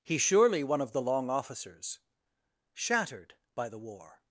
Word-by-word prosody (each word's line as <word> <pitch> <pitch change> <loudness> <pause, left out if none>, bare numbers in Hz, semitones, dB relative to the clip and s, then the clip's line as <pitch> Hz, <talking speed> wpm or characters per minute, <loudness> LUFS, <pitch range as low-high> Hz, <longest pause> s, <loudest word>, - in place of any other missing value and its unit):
He 160 - -1
surely 195 - +6
one 145 +1 0
of 135 -5 -5
the 135 - -1
long 130 0 -1
officers 135 +1 -6 0.7
shattered - - -2 0.2
by 120 -1 -5
the 110 -1 -14
war. 110 -3 -16
135 Hz, 155 wpm, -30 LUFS, 120-150 Hz, 0.7 s, surely